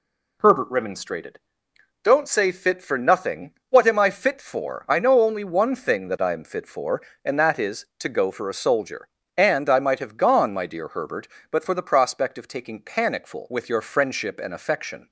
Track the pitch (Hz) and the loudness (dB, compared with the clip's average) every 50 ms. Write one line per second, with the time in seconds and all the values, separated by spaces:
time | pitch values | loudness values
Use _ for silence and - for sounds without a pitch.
0 | _ _ _ _ _ _ _ _ - 214 185 131 120 - 123 127 113 104 95 - | _ _ _ _ _ _ _ _ 6 6 6 6 0 -2 -2 -4 -4 -4 -10 -12
1 | - - 98 85 - - _ - _ _ _ _ _ _ _ _ _ _ _ _ | -10 -8 -8 -8 -8 -12 _ -20 _ _ _ _ _ _ _ _ _ _ _ _
2 | _ 208 254 302 277 - - 220 202 185 180 - - 185 180 180 - - 143 127 | _ 4 4 4 4 -2 0 0 0 0 -2 0 -2 -2 -2 -2 -4 -6 -4 0
3 | 123 143 180 175 - 101 80 78 87 - _ _ _ _ 254 254 220 226 214 208 | 4 4 4 4 2 -6 -6 -6 -12 -18 _ _ _ _ 4 6 6 6 4 4
4 | 202 196 - - - 262 277 - - - - 110 78 69 64 - - - 139 170 | 2 0 0 0 -2 -2 -2 -2 -16 -10 -8 -6 -6 -6 -8 -10 -2 -2 0 2
5 | 202 254 269 247 226 220 220 208 208 185 165 185 214 262 262 - - - 113 98 | 4 6 6 6 6 4 0 -4 -8 -2 0 0 0 0 -2 -4 0 0 0 0
6 | 92 90 92 - 95 90 85 80 80 - - 92 - - - 87 73 76 104 - | 0 -4 -2 0 0 -2 -2 -4 -8 -8 -8 -8 -8 -8 -12 -8 -4 -4 -4 -4
7 | - - _ _ _ 147 139 147 160 160 147 135 110 98 110 - - _ _ _ | -6 -18 _ _ _ -4 0 2 2 0 0 0 -4 -4 -6 -8 -16 _ _ _
8 | - 151 113 110 98 95 95 - 107 98 95 - - 143 123 110 98 - 76 - | -10 -4 0 0 0 0 -2 -6 -8 -8 -8 -2 0 2 2 2 0 -8 -14 -16
9 | - _ _ _ _ _ _ - 190 208 165 139 147 143 131 135 139 139 131 - | -16 _ _ _ _ _ _ 0 2 2 2 0 2 2 2 2 2 0 -2 -2
10 | 135 107 107 113 175 226 269 240 147 110 101 95 90 82 82 82 78 76 - 87 | -4 -14 -4 0 2 4 4 4 2 0 -2 -6 -6 -6 -8 -10 -10 -8 -8 -8
11 | 80 73 78 98 107 _ - - _ _ - 156 - - 185 175 175 - - 135 | -8 -6 -8 -10 -12 _ -20 -20 _ _ -4 -4 -2 -2 -4 -4 -2 2 2 2
12 | 127 - - - 135 123 - 135 - _ - 131 120 - 110 104 _ - - 226 | 2 2 0 -4 -4 -4 -4 -12 -16 _ -12 -12 -10 -10 -14 -14 _ -8 -4 -2
13 | 233 208 127 - - - - - - - 123 123 120 - 120 110 - - - 147 | -2 -2 -2 -4 -8 -10 -12 -12 -10 -6 -6 -6 -4 -2 -2 -2 -2 0 0 0
14 | 139 135 123 - - 101 - - - 95 90 - - - 156 - - - - - | 0 0 -2 -6 -6 -6 -8 -8 -10 -10 -10 -8 -4 -4 -4 -4 -6 -14 -14 -16
15 | - _ | -18 _